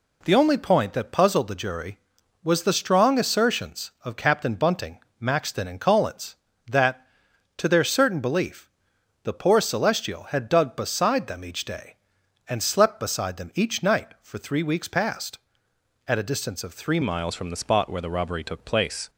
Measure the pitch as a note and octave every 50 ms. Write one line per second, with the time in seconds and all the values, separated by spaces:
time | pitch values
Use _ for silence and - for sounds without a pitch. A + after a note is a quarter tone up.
0 | _ _ _ _ - - F3+ B3 D4+ D#4 D4 - - - F#3+ D3 G#2+ G2+ - B2+
1 | A2+ - - - F3+ G3 F#3+ E3 C3 G2 G2+ F2+ - G2 E2+ E2+ D#2+ F#2 G2+ _
2 | _ _ _ _ _ _ _ _ _ D#3+ E3+ E3 - G3+ F3 - - - F#3 F#3
3 | G#3 C4 C#4 B3+ G#3+ - - G#3 A3+ A#3+ - - G2 E2 - - - - _ _
4 | - B2 A2+ - - D3+ D3+ D3+ - B2+ G#2+ F#2 D3+ E3+ F3+ - - D#2+ E2 _
5 | _ _ _ _ A#2 B2 C#3 D#3 - - - - G2 F2+ F2+ F#2 - F3+ G#3 A3
6 | D3+ E2+ - - - - - _ _ _ _ _ _ - A#2 C#3 C3 C3 B2+ -
7 | _ _ _ _ _ _ _ _ _ _ _ - - D#3+ F3 E3+ D3+ - - -
8 | C4+ B3+ F#3+ D3+ A#2 B2 C#3+ F#3 E3 - - - - _ _ _ _ _ _ _
9 | _ _ _ _ _ A2 - - - F3 G#3+ A3 - - - G#2+ C#3 G3+ A3+ -
10 | - - F2 E2 - - - C#3 A#2 A2 E3+ E3+ D#3 B2+ - - G#2+ - - -
11 | F3 G#3 C4 C4+ - - F2+ F2+ F2+ F2 E2+ - - - F2+ E2 - - - _
12 | _ _ _ _ _ _ _ _ _ - B2 A2+ - - - F#3+ G#3 G#3+ - -
13 | A2 G#2 - - G2+ F#2 F2+ F#2 F2 E2+ _ - A#3 A3+ - - E3 F#3+ A3 C#3+
14 | - - - _ _ - - - - - C#3+ D3+ E3 D3+ D3+ D3 - - - F3
15 | G#3 A3+ - - - - - _ _ _ _ _ _ _ _ _ _ _ _ _
16 | _ - B2 G#2+ G2+ - - - - - G2 - - F2+ - - - - D#3+ E3+
17 | C3+ G2+ E2+ E2+ E2+ E2+ - - F#2+ F2 E2+ - - - A2+ G#2 - - - F2
18 | E2+ E2+ F2 F2 F2 E2+ F2 E2 D#2+ - E2 - _ - - A2 F#2 D#2+ - -
19 | - - _